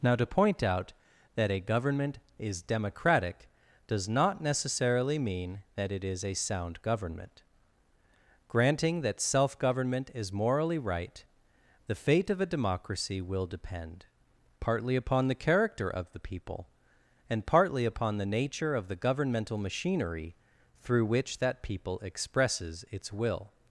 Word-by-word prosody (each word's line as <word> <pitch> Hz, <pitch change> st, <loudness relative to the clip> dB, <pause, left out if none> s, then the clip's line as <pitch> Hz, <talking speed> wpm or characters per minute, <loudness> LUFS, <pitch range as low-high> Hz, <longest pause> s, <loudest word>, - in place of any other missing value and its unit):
Now, 120 Hz, -1 st, +6 dB
to 120 Hz, 0 st, +2 dB
point 195 Hz, -, +3 dB
out 90 Hz, 0 st, 0 dB, 0.4 s
that 110 Hz, -3 st, +2 dB
a 95 Hz, -, 0 dB
government 140 Hz, +6 st, 0 dB, 0.2 s
is 100 Hz, -5 st, -4 dB
democratic 105 Hz, -, +1 dB, 0.4 s
does 105 Hz, -2 st, -2 dB
not 185 Hz, -, +3 dB
necessarily 135 Hz, -1 st, +2 dB
mean 95 Hz, -6 st, -4 dB, 0.2 s
that 100 Hz, -1 st, -3 dB
it 100 Hz, -1 st, -4 dB
is 95 Hz, -1 st, -4 dB
a 100 Hz, -1 st, -3 dB
sound 85 Hz, -2 st, -3 dB
government. 100 Hz, -8 st, -4 dB, 1.0 s
Granting 155 Hz, +8 st, +3 dB
that -, -, -1 dB
self 140 Hz, -1 st, +4 dB
government 130 Hz, 0 st, +1 dB
is 105 Hz, -6 st, -6 dB
morally 140 Hz, +11 st, +2 dB
right, 90 Hz, -, -5 dB, 0.6 s
the -, -, -2 dB
fate 170 Hz, +8 st, +3 dB
of 200 Hz, -2 st, 0 dB
a -, -, +4 dB
democracy 100 Hz, -, -2 dB
will 95 Hz, +1 st, -3 dB
depend, 85 Hz, -1 st, -11 dB, 0.5 s
partly 115 Hz, +3 st, 0 dB
upon 130 Hz, +1 st, +2 dB
the 130 Hz, -, +1 dB
character 175 Hz, -, +3 dB
of 90 Hz, 0 st, -6 dB
the -, -, -12 dB
people, 90 Hz, -2 st, -10 dB, 0.6 s
and 110 Hz, -4 st, -2 dB
partly 160 Hz, -7 st, +5 dB
upon 110 Hz, -2 st, -1 dB
the 100 Hz, -, -2 dB
nature 135 Hz, +8 st, 0 dB
of 100 Hz, -, -2 dB
the 100 Hz, -, -5 dB
governmental 120 Hz, 0 st, 0 dB
machinery 95 Hz, -, -3 dB, 0.5 s
through 120 Hz, -2 st, +3 dB
which 120 Hz, +5 st, 0 dB
that 130 Hz, 0 st, 0 dB
people 95 Hz, -3 st, -6 dB
expresses 95 Hz, -3 st, -1 dB
its 100 Hz, +1 st, -8 dB
will. 105 Hz, -2 st, -2 dB
115 Hz, 140 wpm, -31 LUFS, 95-135 Hz, 1.0 s, Now